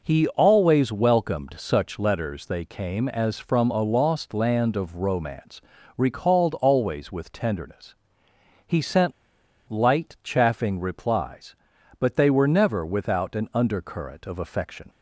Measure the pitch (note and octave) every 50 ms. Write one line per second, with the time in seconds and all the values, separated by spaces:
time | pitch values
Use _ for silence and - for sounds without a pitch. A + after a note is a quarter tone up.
0 | _ - D#3 D#3+ D#3 - - - D3+ G3 A3 G#3+ F#3 E3+ D#3 D3 C3+ - G#2+ G2+
1 | A2+ A#2+ A#2 A#2 - - F#2 D2+ C#2 C2 - - - - - A2 F#2 - - -
2 | G#2 G#2+ G2+ E2 E2 D2 D2 C#2+ - - F#2+ F2 E2 _ - - G2 F2 F#2 G#2
3 | B2 C3+ - A2+ A2+ A2 G#2+ - - - - A#2+ A#2 A#2+ - A2 A2 G#2+ A2+ A#2+
4 | C#3 D#3+ E3 D#3 - _ - G#2+ A2 A#2+ A#2+ A#2+ A#2 A2+ G#2 G#2 F#2+ E2 E2+ E2+
5 | F#2+ G2 F#2+ F2+ D#2+ C#2+ C2+ - - - - - _ - - - - - _ -
6 | B2+ C3 - - - F3 F#3 F3+ F3 E3 - - - C3+ C#3 C3 A2 F#2+ D#2 D2
7 | D2 - G2 F2 D#2+ - - - - A#2 G#2 E2 D2+ B1+ - _ - - _ _
8 | _ _ _ _ _ _ _ _ _ _ _ _ _ _ - E3 C#3 - - F#3+
9 | F3+ E3 - _ _ _ _ _ _ _ _ _ _ _ A2 G#2+ A#2 B2 C#3 D#3+
10 | D#3+ _ - _ _ - - C3 A#2+ A#2 A#2 - A#2+ G#2 G2 F2+ F2 F#2 F2 -
11 | - A#2+ A2+ G2+ C#2 - - - - - _ _ _ _ _ _ _ _ - _
12 | C3 B2 - - C#3+ C#3+ C3+ C3+ C#3 C#3+ D#3 F#3+ G#3+ F#3+ A2+ F#2 D#2+ E2 F#2 G2+
13 | - - G2 F2+ F2+ - - G#2+ A2 - - B2 B2 A2 G#2 F#2 E2 - - F2+
14 | D2 C2 B1+ - - G2+ F2 F2 F2 - - G2+ - - - - D#2+ - _ _